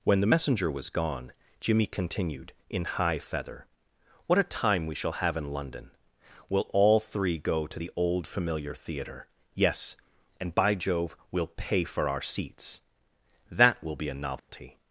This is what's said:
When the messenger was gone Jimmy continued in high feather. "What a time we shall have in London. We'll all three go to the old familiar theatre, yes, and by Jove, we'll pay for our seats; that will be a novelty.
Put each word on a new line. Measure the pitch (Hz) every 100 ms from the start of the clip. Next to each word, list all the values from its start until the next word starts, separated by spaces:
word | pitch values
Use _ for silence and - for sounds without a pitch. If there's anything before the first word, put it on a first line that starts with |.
When | - 98
the | 104
messenger | 165 - 120 87
was | 69 -
gone | 87 82 67 64 - _ _
Jimmy | - 110 110
continued | - 90 - 87 67 - - _
in | 92
high | 85 - 87 82
feather. | - 71 67 - - _ _ _ _ _ -
"What | 185
a | 185
time | - 110 95 80
we |
shall | 78 85 -
have | 87 78
in | 71
London. | 71 69 62 62 _ _ _ - - -
We'll | 98 -
all | 98 104 107
three | - 104 95 80
go | 90 80 76
to | -
the | 82 -
old | 87 90 82
familiar | - 85 80 71
theatre, | 69 - 71 69 65 - _ _
yes, | - 92 - - - _ _ _ _
and | 90
by | 92 98
Jove, | 101 98 85 85 - _
we'll | 90 82
pay | - - 98
for | 85 - 73
our | 69
seats; | - - 73 - - - _ _ _ _ _ _ _
that | 90 123 -
will | 80 69
be | 73
a |
novelty. | 69 71 65 _ - - _ _